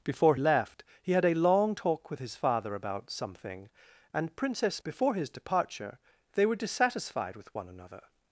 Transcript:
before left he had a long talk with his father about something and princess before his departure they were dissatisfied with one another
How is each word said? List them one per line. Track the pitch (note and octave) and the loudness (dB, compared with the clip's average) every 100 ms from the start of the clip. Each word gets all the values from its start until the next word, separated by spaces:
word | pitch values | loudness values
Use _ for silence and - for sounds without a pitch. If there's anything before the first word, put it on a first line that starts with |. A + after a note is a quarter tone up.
before | - C3+ D#3+ C3+ | -6 4 4 6
left | D3 C#3+ G#2 - - - | 4 2 0 -12 -20 -10
he | - | 0
had | F#3 | 2
a | F3 | 4
long | E3 F3 F#3+ G#3+ | 4 4 6 4
talk | G#3 F#3 D#3 - | 0 -2 -2 -6
with | D3 | -10
his | B2 - | -10 -2
father | C#3 A#2 G#2+ | 0 0 -2
about | G2+ G#2 G2 - | -6 -4 -6 -8
something | - A2+ F#2 G2 F#2 G2 _ - - _ | -8 -8 -8 -12 -12 -14 _ -20 -20 _
and | D#3 D#3+ - | -4 -4 -4
princess | C4+ A#3 G#3+ - | -4 0 -2 -2
before | - - C4+ G3 | -10 0 0 0
his | C#3+ | -4
departure | - - F#3 - - G#2 - _ _ _ | -8 -2 0 0 -8 -12 -12 _ _ _
they | - G#3+ | 2 2
were | A3 | 2
dissatisfied | A3 - B3 - - B2+ F#2 G#2 | -4 0 0 0 -6 -6 -6 -8
with | - A2+ | -10 -10
one | F#2 | -10
another | F2+ F#2 G2+ - _ _ | -14 -16 -18 -20 _ _